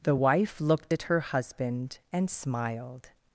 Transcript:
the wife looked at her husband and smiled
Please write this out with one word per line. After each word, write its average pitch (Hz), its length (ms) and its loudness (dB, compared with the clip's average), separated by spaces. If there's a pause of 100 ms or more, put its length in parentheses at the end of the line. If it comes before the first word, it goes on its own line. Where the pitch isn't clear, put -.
the 147 120 4
wife 139 480 2
looked 156 340 2
at 160 120 0
her 170 180 2
husband 127 760 -4 (120)
and 185 180 0
smiled 123 800 -6 (220)